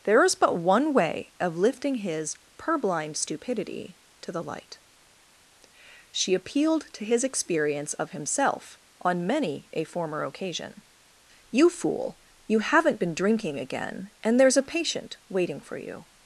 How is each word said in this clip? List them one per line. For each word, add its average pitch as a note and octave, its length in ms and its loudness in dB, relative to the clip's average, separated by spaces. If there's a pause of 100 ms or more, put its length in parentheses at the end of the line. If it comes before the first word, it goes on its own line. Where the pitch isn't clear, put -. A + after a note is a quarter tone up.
There A3 200 6
is F#4 120 4
but - 220 2
one G3+ 360 4
way - 460 2
of E3+ 180 -2
lifting C4 380 0
his D#3+ 400 -4 (220)
purblind F3+ 600 -2
stupidity - 800 -6 (240)
to - 100 -10
the E3 120 -6
light. - 360 -12 (1300)
She - 220 0
appealed D4 600 0
to G#3+ 120 -10
his A#3 180 2
experience D3+ 680 -2
of - 180 -6
himself, - 680 -4 (220)
on F3+ 240 0
many F#3+ 480 -2
a D#3+ 100 -4
former D3+ 400 -6
occasion: - 600 -8 (680)
"You D#4 200 6
fool, - 500 -2 (280)
you G#3+ 120 4
haven't D4 400 2
been F3 140 0
drinking F#3 440 0
again - 540 -6 (120)
and A#3+ 160 4
there's C4 180 8
a C#4 60 4
patient - 540 -6 (120)
waiting E3+ 320 -2
for - 160 -12
you." - 280 -12 (200)